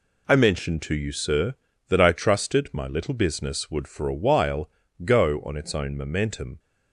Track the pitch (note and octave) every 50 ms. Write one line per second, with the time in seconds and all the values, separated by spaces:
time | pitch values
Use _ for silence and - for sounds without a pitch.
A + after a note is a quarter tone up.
0 | _ _ _ _ _ - C#3+ C3+ B2 G#2+ F#2 - - - E2 D#2 - - D#2+ D2
1 | C#2+ C#2+ C#2 - - - D2+ D2 E2+ A#2+ C3+ _ _ _ _ _ _ _ F#2+ F2+
2 | F2+ F2 E2+ - - A2 G2+ G2+ - - - C#3 C#3 - - D2 C2+ C2+ C#2 -
3 | - - C3+ A2+ G2+ D#2+ C#2+ - D2+ C#2 C#2 - - - D#2 D2+ C#2 - - -
4 | D2+ C#2 C2+ D2 F2+ B2+ D3+ C3+ E2+ C#2+ C#2 D2 D#2+ _ _ _ _ _ _ -
5 | F2 F#2+ A#2+ A#2 F#2 D2+ D2 - - C2+ D2 D2+ D2 - - D2+ C#2+ C#2 C#2+ C#2
6 | C#2 C#2 D#2 F#2+ A2 A2 - - C#2+ B1+ C2+ C#2+ _ _ _ _ _ _